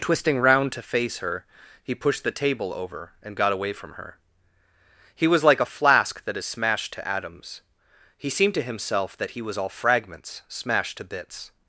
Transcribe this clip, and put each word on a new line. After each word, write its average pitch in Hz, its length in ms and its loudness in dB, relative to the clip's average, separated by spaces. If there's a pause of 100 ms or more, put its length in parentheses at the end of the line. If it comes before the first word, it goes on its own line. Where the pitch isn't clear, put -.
Twisting 151 380 2
round 131 340 6
to 127 80 -10
face 120 380 -2
her 90 260 -6 (380)
he 127 120 -4
pushed - 280 0
the - 80 0
table 113 420 -2
over 87 380 -8 (120)
and 104 120 -12
got 101 180 4
away 98 200 -2
from - 200 -14
her. - 240 -14 (1000)
He 165 120 2
was 165 160 4
like 147 160 8
a 127 60 4
flask - 600 4
that 101 120 -4
is 95 80 -6
smashed 113 500 -2
to - 140 -8
atoms, 92 540 -8 (560)
he 143 120 -6
seemed 196 260 2
to 170 60 0
himself 107 540 -4
that 98 160 -6
he 120 100 -10
was 107 160 -6
all 95 120 -4
fragments, 113 800 -2
smashed - 500 -4
to - 80 -10
bits. - 460 -12 (160)